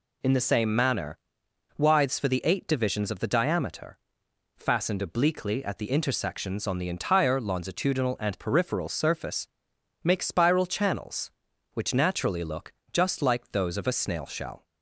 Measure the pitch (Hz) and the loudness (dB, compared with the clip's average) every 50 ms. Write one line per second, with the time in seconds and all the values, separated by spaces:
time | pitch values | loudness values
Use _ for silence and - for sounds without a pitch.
0 | _ _ _ _ - 131 135 131 - - 143 120 113 110 107 117 127 131 123 98 | _ _ _ _ 2 2 2 2 2 2 2 2 4 2 2 2 2 2 2 0
1 | 78 76 76 _ _ _ _ _ _ _ _ _ _ _ _ - 143 151 156 151 | -4 -6 -8 _ _ _ _ _ _ _ _ _ _ _ _ 2 4 4 6 4
2 | 143 131 - - - 127 131 - - 151 190 185 - - 160 120 113 101 - 107 | 4 2 0 -2 0 2 0 2 2 2 0 0 0 -2 0 2 2 0 2 0
3 | 104 98 107 95 - 101 - 117 117 139 165 175 139 87 - - - - - _ | -2 -2 -2 -2 -2 0 2 2 2 2 2 0 0 -2 -6 -10 -14 -14 -16 _
4 | _ _ _ _ _ _ _ _ _ _ _ _ - - 123 110 - - 104 95 | _ _ _ _ _ _ _ _ _ _ _ _ -2 0 0 0 0 -2 -2 -2
5 | 101 85 _ 113 135 160 - - - 101 107 131 131 101 98 - 110 - 127 156 | -4 -2 _ 2 2 2 0 0 -4 -2 -2 -2 -4 -6 -6 -6 -4 0 0 0
6 | 156 143 123 - - 92 - - - 98 95 104 - 104 92 92 90 87 87 87 | 0 0 -2 -2 -4 -4 -4 -4 -6 -4 -4 -2 -2 -2 -2 -2 -2 -2 -4 -4
7 | - - 185 190 165 127 131 135 117 104 92 90 85 95 92 - - 139 135 127 | -2 2 2 4 4 4 2 0 0 -2 -2 -2 -4 -6 -8 -2 -2 0 0 2
8 | 131 127 127 - 107 104 98 _ - 110 113 160 190 - 110 92 82 80 - - | 0 -2 -2 -2 -2 -4 -4 _ -4 0 0 0 2 0 -4 -4 -4 -4 -4 0
9 | - 156 170 - - 80 - - - _ _ _ _ _ _ _ _ _ _ _ | 0 0 0 0 -4 -6 -6 -6 -10 _ _ _ _ _ _ _ _ _ _ _
10 | - 165 190 185 - - - 180 170 175 180 180 185 180 - - 208 196 139 90 | 0 0 0 0 -2 -2 2 4 4 4 4 4 2 0 -2 -2 0 0 0 -2
11 | - - - - - - _ _ _ _ _ _ _ _ _ 120 107 - - 127 | -6 -8 -10 -10 -10 -10 _ _ _ _ _ _ _ _ _ -4 -4 0 0 2
12 | 147 180 185 - - 113 90 85 85 78 78 - - - _ _ _ _ - - | 2 2 0 0 -2 -2 0 -2 -4 -4 -4 -6 -8 -12 _ _ _ _ 0 0
13 | 180 180 - - 147 131 120 123 - _ - 101 92 87 87 101 92 127 123 - | 2 2 0 0 0 0 0 0 -4 _ -2 0 0 0 -2 -2 -2 -2 -2 -2
14 | - - 90 80 71 - - - 73 62 50 - _ _ _ _ | -2 -2 -4 -4 -6 -8 -8 -8 -8 -8 -8 -12 _ _ _ _